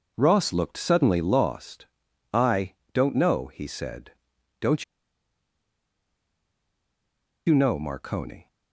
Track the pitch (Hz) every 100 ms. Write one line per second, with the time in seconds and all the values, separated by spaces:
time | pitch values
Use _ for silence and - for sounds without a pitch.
0 | _ - 143 202 - 87 82 - - 175
1 | 120 87 82 131 85 58 - - - _
2 | _ _ _ 113 123 98 95 _ _ 127
3 | 139 127 175 82 67 - 73 - 65 60
4 | - _ _ _ _ _ 113 147 - _
5 | _ _ _ _ _ _ _ _ _ _
6 | _ _ _ _ _ _ _ _ _ _
7 | _ _ _ _ - 147 135 80 76 67
8 | - 95 60 55 _ _ _